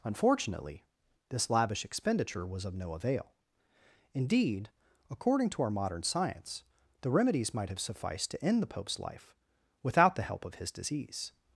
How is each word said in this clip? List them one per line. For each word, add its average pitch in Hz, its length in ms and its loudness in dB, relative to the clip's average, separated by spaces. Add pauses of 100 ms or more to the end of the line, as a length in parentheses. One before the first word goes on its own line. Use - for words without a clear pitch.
Unfortunately, 104 800 0 (460)
this 123 200 -2
lavish 113 360 2
expenditure - 600 -2
was 92 200 -6
of 92 80 -4
no 90 200 -6
avail; 120 380 -2 (800)
indeed, 131 560 2 (400)
according 247 420 2
to - 100 -2
our 120 80 4
modern 98 340 -2
science, - 600 -2 (380)
the 127 100 0
remedies 170 420 4
might 101 160 -2
have 98 100 -6
sufficed - 520 -6
to - 120 -8
end 214 180 4
the 170 60 -2
pope's - 320 -6
life, - 360 -10 (480)
without 170 320 6
the - 60 -2
help 95 240 -6
of 92 100 -10
his - 160 -8
disease. - 600 -6 (240)